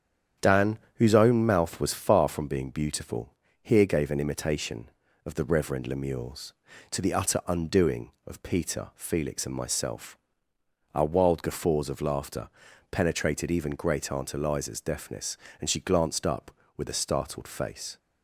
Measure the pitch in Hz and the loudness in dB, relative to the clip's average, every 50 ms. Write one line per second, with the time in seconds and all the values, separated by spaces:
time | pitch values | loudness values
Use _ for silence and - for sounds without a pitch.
0 | _ _ _ _ _ _ _ _ - 101 98 98 101 104 107 - _ _ _ - | _ _ _ _ _ _ _ _ 4 4 6 6 4 2 -2 -6 _ _ _ 2
1 | 120 110 104 110 107 120 123 113 113 113 101 87 85 - - - 73 71 - - | 4 6 8 8 8 8 6 4 4 4 4 2 2 0 -2 -4 -4 -4 -4 -4
2 | - - 110 90 76 71 - - 76 69 71 67 67 65 62 76 76 76 - - | 2 4 6 6 6 2 0 -6 -4 -4 -4 -4 -4 -4 -4 -4 -2 -2 -4 -6
3 | - - 57 57 57 - _ _ _ _ _ _ _ - 120 107 101 92 - 76 | -8 -6 -8 -8 -8 -10 _ _ _ _ _ _ _ 4 6 6 6 6 4 0
4 | 76 67 73 71 73 73 71 - - 78 76 76 - - - 55 58 - _ _ | 2 2 0 -2 0 -2 -4 -4 -2 -2 -2 -2 -4 -8 -8 -10 -12 -16 _ _
5 | _ _ _ _ _ - 71 - 73 62 82 78 71 - 69 65 62 60 67 69 | _ _ _ _ _ -8 -4 -4 0 2 2 2 2 0 -4 -6 -4 -6 -6 -4
6 | 69 67 65 62 60 64 67 - - - _ _ _ _ - - - _ - - | -4 -4 -4 -6 -6 -8 -12 -14 -16 -16 _ _ _ _ -20 -20 -14 _ -6 0
7 | 90 92 82 95 98 - - - - - 87 87 82 78 - 98 87 78 64 58 | 0 2 0 2 0 0 -2 -2 0 0 -2 -2 -2 2 4 4 4 4 2 -2
8 | 58 - _ _ _ - - - - - - 87 80 - - - 50 - _ _ | -8 -12 _ _ _ -18 -16 -16 -6 -2 -2 -2 -2 -2 -6 -8 -8 -10 _ _
9 | - - 87 82 73 65 - - - 65 65 65 62 62 - - - 64 57 - | -6 -2 -2 -2 -2 -4 -6 -8 -6 -6 -6 -6 -4 -4 -4 -4 -4 -4 -6 -8
10 | - - - _ _ _ _ _ _ _ _ _ _ _ _ _ _ _ - 73 | -14 -18 -20 _ _ _ _ _ _ _ _ _ _ _ _ _ _ _ 0 0
11 | 76 76 82 92 92 87 85 78 - 78 - - - 87 78 76 71 69 67 - | 0 2 4 4 6 6 4 2 -2 -6 -6 0 0 2 2 2 0 -4 -6 -4
12 | 76 73 71 69 69 - - 60 55 - _ _ - - - - _ _ - - | -2 -2 -2 -2 -4 -8 -10 -12 -12 -12 _ _ -20 -20 -20 -20 _ _ -2 0
13 | 90 82 78 - - 80 73 - - 71 85 87 73 73 71 - - 85 76 71 | 0 0 0 0 -2 -2 -2 -2 -2 -2 -2 -2 0 -2 -6 -2 -2 -2 -2 0
14 | - - 71 69 67 - - 69 73 76 73 71 69 - 55 - _ - 76 - | -2 -4 -6 -6 -6 -6 -6 -4 -2 -2 -2 -2 -4 -6 -10 -8 _ -6 -6 -6
15 | - - 52 50 - - - _ - - - _ - 78 - 73 - - 95 85 | -8 -12 -12 -10 -8 -10 -10 _ -16 -20 -14 _ -4 -4 -4 -4 0 2 2 2
16 | 82 76 - - - 90 67 - _ - _ _ _ _ _ - 71 - - - | 2 0 -2 -2 -2 -2 -2 -2 _ -16 _ _ _ _ _ -8 -8 -6 -4 -6
17 | - - - 67 65 - - - 57 - - - 64 52 - - - - - _ | -2 0 -2 -2 -2 -4 -10 -14 -14 -14 -6 -6 -6 -6 -6 -12 -14 -14 -14 _
18 | _ _ _ _ | _ _ _ _